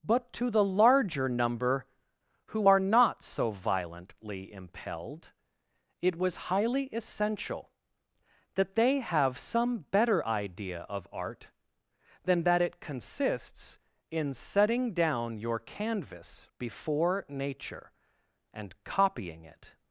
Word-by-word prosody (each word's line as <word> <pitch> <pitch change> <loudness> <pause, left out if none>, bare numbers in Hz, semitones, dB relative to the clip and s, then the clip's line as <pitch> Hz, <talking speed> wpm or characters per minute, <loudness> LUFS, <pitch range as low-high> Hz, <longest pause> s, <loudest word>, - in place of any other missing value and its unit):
But 240 +7 +1
to 245 +1 -1
the 215 -2 +5
larger 200 - +5
number 125 +2 0 0.6
who 215 -2 +4
are 195 0 +10
not 225 +6 +4
so 115 - -1
violently 95 +1 -5
impelled, 95 -3 -10 0.7
it 180 -1 +2
was 185 -1 0
highly 230 +9 0
essential 215 -3 -4 0.8
that 195 0 0
they 255 +5 +4
have 140 - +1
some 235 - -1
better 205 - +3
idea 100 -4 -3
of 100 -4 -6
art - - -8 0.7
than 180 -2 +3
that 175 0 +4
it 175 - -1
consists 130 - -4 0.3
in 155 -4 -2
setting 225 - +2
down 120 -10 0
your 115 +1 -2
canvas 160 - -6
before 155 - -1
nature 140 -1 -7 0.6
and 100 -4 -10
copying 95 - 0
it. 80 - -19
165 Hz, 110 wpm, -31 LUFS, -, 0.8 s, are